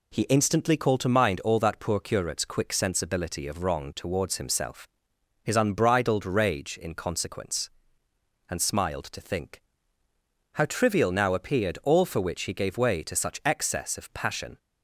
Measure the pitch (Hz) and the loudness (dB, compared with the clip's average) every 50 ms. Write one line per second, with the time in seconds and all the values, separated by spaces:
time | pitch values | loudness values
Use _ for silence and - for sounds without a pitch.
0 | _ _ - - 107 - 131 143 - - - 160 151 - 160 147 - 143 131 131 | _ _ -4 -4 2 4 4 4 4 4 2 2 4 2 2 4 4 2 2 4
1 | - 131 123 127 123 107 92 - - 110 113 110 110 104 - _ - - 107 98 | 2 2 4 4 4 4 2 0 2 2 2 4 2 0 0 _ -2 0 0 0
2 | _ - 113 101 87 80 71 - - - - - - _ - - 104 95 90 - | _ 0 0 0 0 -2 -4 -6 -8 -4 -2 -4 -4 _ -2 -2 -2 -2 -2 -4
3 | 95 87 95 90 85 80 - 80 71 71 73 85 90 92 87 78 69 71 76 - | -2 -2 -2 -2 -2 -4 -6 -8 -8 -8 -6 -2 0 0 0 0 -4 -8 -12 -8
4 | - 87 90 95 95 90 - - 69 65 - - - 58 - - - _ _ _ | -6 -2 0 0 0 -2 -4 -6 -4 -4 -2 -4 -4 -6 -8 -14 -20 _ _ _
5 | _ _ _ _ _ _ _ _ _ - 107 113 107 104 98 101 113 117 120 127 | _ _ _ _ _ _ _ _ _ 0 2 2 2 2 2 4 4 4 4 4
6 | 120 123 110 104 95 95 90 107 107 101 80 71 69 - - - - 82 85 - | 2 2 0 0 -2 0 0 2 2 2 0 -2 -6 -10 -12 -10 -10 -12 -10 -6
7 | - - 85 - - - - - - - - - - - _ _ _ _ _ _ | -6 -4 -4 -4 -6 -6 -8 -12 -10 -8 -6 -6 -6 -8 _ _ _ _ _ _
8 | _ _ _ _ _ _ _ _ _ _ - 87 - - - 104 95 82 73 69 | _ _ _ _ _ _ _ _ _ _ -4 -2 -2 0 2 0 0 0 -4 -8
9 | - - - - - - 101 85 69 - - _ _ _ _ _ _ _ _ _ | -10 -12 -14 -14 -6 -4 -6 -6 -6 -8 -18 _ _ _ _ _ _ _ _ _
10 | _ _ _ _ _ _ _ _ _ _ _ - 151 - - - 247 254 202 175 | _ _ _ _ _ _ _ _ _ _ _ -2 -2 0 2 2 2 4 4 4
11 | 117 90 90 98 101 95 92 90 - - 151 127 101 87 82 - _ 135 156 180 | 2 4 4 2 4 2 2 0 -2 0 0 0 0 0 -4 -2 _ 4 4 4
12 | 185 - - 113 92 87 78 - - - 92 - 101 95 - 117 123 120 98 80 | 4 2 0 -2 0 0 -4 -4 -6 -6 -4 -2 -2 -2 0 0 0 2 0 0
13 | 76 - - - - 90 - - _ 143 156 - - - - 73 - - - - | -4 -4 -4 -2 -2 -2 -6 -2 _ -2 -2 0 -2 -4 -4 -4 -4 -6 -8 -8
14 | - - _ - - 110 - - - 60 - _ _ _ _ _ | -10 -14 _ -6 -4 -4 -4 -6 -10 -10 -14 _ _ _ _ _